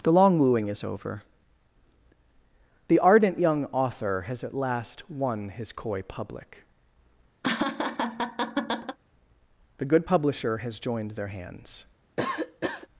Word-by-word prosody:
The 165 - +5
long 185 -1 +8
wooing 125 -6 +5
is 105 0 -4
over. - - -7 1.6
The 165 - +7
ardent 200 -1 +7
young 155 -5 +3
author 120 -7 -1
has 125 -1 -7
at - - -8
last 125 -3 -3
won 125 - -3
his 110 +2 -8
coy 105 -4 -5
public. 95 - -12 3.1
The 135 - -4
good 160 +4 +4
publisher 145 -10 +1
has 115 -1 -7
joined 115 -3 -4
their 100 -2 -6
hands. 95 -3 -9
125 Hz, 105 wpm, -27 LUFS, 110-160 Hz, 3.1 s, long